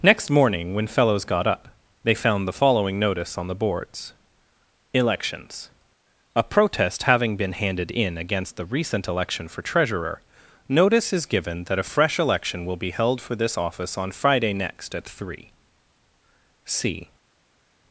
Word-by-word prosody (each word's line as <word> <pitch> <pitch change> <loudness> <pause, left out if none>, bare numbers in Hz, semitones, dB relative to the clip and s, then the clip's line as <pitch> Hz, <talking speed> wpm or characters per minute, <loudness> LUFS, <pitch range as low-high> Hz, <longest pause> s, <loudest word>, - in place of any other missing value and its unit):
Next 205 -4 +7
morning, 100 -12 +3
when 105 +1 -1
fellows 110 -4 +2
got - - -1
up, - - 0 0.4
they 115 -1 +4
found 100 -5 +1
the 90 - -3
following 105 -5 +3
notice 95 -5 -1
on 90 - -4
the 95 +2 -7
boards: 110 -2 -4 0.8
"Elections. 120 -3 -1 0.7
"A 115 - +5
protest 205 - +2
having 120 -5 +4
been 95 -2 -2
handed 90 -3 -3
in 95 -8 -1
against 95 +3 -4
the 90 - -7
recent 115 - -3
election 90 -2 -3
for 80 - -10
treasurer, - - 0 0.4
notice 200 +10 +4
is 170 -6 0
given 85 0 -2
that - - -2
a - - -3
fresh - - +3
election 90 0 0
will 90 0 -5
be 90 0 -4
held 120 +5 0
for 120 - -6
this 115 0 -1
office 90 +2 -4
on 95 0 -4
Friday 125 -4 +2
next 95 -3 -6
at - - -7
three. - - -12 1.1
"C. - - -3
105 Hz, 155 wpm, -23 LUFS, 90-125 Hz, 1.1 s, Next